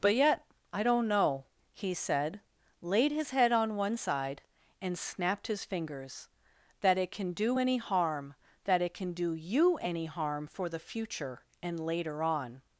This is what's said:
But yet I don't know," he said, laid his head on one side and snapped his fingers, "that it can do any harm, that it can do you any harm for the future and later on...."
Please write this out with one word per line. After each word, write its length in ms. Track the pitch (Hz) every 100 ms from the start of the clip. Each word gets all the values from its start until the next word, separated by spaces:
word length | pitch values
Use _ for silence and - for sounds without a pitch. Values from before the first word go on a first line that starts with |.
But 140 | 202
yet 300 | 233 294 269 _ _ _
I 80 | 185
don't 260 | 226 240 226
know," 380 | 208 165 135 - _ _
he 220 | - 190
said, 480 | 175 - 143 151 202 _ _ _ _
laid 300 | 170 202 294
his 180 | 302 302
head 220 | 262 240
on 240 | 233 220
one 220 | 208 202
side 460 | 233 - 143 135 143 _ _ _ _
and 160 | 190 175
snapped 500 | - - 180 202 -
his 180 | 208
fingers, 640 | - 180 160 139 135 - - _ _ _ _ _
"that 180 | 190 185
it 140 | 185
can 220 | - 185
do 260 | 175 220 254
any 200 | 254 254
harm, 580 | - 190 165 147 139 - _ _
that 160 | - 180
it 100 | 175
can 200 | - 185
do 200 | 175 175
you 440 | 160 165 240 349 349
any 280 | 180 170
harm 420 | 160 170 151 147 147
for 220 | - 175
the 120 | 160
future 640 | - 220 220 - 139 120 _ _
and 160 | 175 170
later 420 | 160 170 160 151
on...." 400 | 160 156 123 131 _